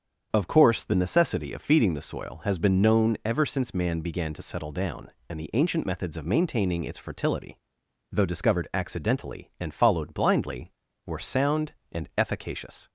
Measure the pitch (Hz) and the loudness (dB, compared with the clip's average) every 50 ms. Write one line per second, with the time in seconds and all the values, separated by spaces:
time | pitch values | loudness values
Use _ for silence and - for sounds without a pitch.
0 | _ _ _ _ _ _ - 107 92 - - 156 147 117 113 - - - 104 92 | _ _ _ _ _ _ 0 0 0 4 6 8 8 8 6 2 -2 0 2 2
1 | 92 87 - 170 165 - - 85 76 69 55 - - - 156 156 120 95 78 71 | 2 2 2 2 2 2 0 -4 -4 -6 -8 -10 0 2 4 4 4 2 2 -2
2 | - - - 65 50 50 - - - 104 98 82 87 98 95 92 101 110 113 113 | -6 -8 -8 -8 -8 -8 -10 -4 -2 -2 0 2 4 4 4 6 6 6 6 6
3 | 110 113 110 - _ 110 117 143 151 - - 135 123 - - 92 90 87 82 82 | 4 2 0 0 _ -2 0 0 0 0 0 -2 -2 0 0 0 0 0 0 -2
4 | 80 85 80 87 82 78 76 - - - - 87 78 78 73 87 98 90 - - | -2 -4 -4 -2 -4 -4 -4 -6 -6 -6 -6 -6 -6 -4 -4 -2 -2 -2 -4 -6
5 | - - _ _ _ _ 82 80 78 - - 120 160 180 - 165 - - 90 - | -12 -16 _ _ _ _ -8 -8 -8 -2 0 0 2 2 0 -2 -2 -2 -2 -2
6 | 98 85 78 82 73 80 101 147 185 - - 117 98 92 87 85 78 62 - - | -4 -6 -6 -6 -2 0 2 2 0 0 0 0 0 0 0 -2 -4 -6 -8 -10
7 | - 82 76 - - 156 117 73 - 50 - _ _ _ _ _ _ _ _ _ | -10 -12 -8 -4 -2 -2 -2 -2 -6 -12 -18 _ _ _ _ _ _ _ _ _
8 | _ _ - 101 101 82 85 - - 120 98 87 80 - - 90 90 - - 85 | _ _ 0 0 2 2 0 0 2 2 2 2 -2 -2 -4 -4 -4 -4 -6 -4
9 | 76 107 127 131 - 69 - - 85 _ _ _ 90 - - - 120 113 95 82 | 0 0 -2 -2 -4 -10 -10 -10 -14 _ _ _ -8 -6 0 2 4 4 4 2
10 | 76 78 - - 113 170 202 147 - 71 67 62 78 - _ _ _ _ _ _ | -2 -4 -4 0 0 2 2 2 0 -2 -6 -6 -8 -12 _ _ _ _ _ _
11 | _ 90 82 80 - - - 127 139 143 151 156 151 156 _ _ _ _ - 82 | _ -8 -8 -6 -6 -2 0 0 2 2 0 0 -2 -4 _ _ _ _ -6 -6
12 | 80 - _ - 107 - 113 - - 87 73 - - - - - - _ | -6 -4 _ -2 -2 -2 -2 -6 -6 -8 -8 -8 -10 -12 -14 -16 -16 _